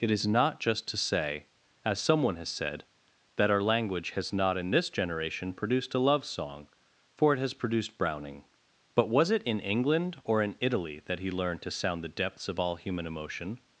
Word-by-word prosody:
It 115 - +2
is 105 -1 +2
not 125 +8 +4
just 110 -1 0
to - - -3
say, 75 0 0 0.4
as - - +1
someone 155 - +4
has 85 -1 -6
said, - - -4 0.5
that 105 0 +4
our 100 0 +4
language 105 -5 +1
has 95 +1 -4
not 95 -1 +2
in 90 0 -3
this 175 +2 +4
generation 85 +1 -3
produced 125 +6 -1
a 130 - +2
love 140 +2 +4
song, 75 - -7 0.4
for 150 -1 +5
it 135 - -1
has 130 -1 -1
produced 110 -4 -2
Browning; 70 -1 -3 0.5
but - - +5
was 145 - +5
it 220 -1 +3
in 110 -3 0
England 150 - +1
or 110 -2 +3
in 105 -1 -1
Italy 90 -12 -1
that 90 -1 -3
he 95 +1 -3
learned 90 -2 -2
to - - -7
sound 85 -1 -2
the 80 -2 -9
depths - - -2
of - - -4
all 90 -1 0
human 85 -1 -5
emotion? 80 +8 -7
105 Hz, 200 wpm, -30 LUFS, 85-125 Hz, 0.5 s, for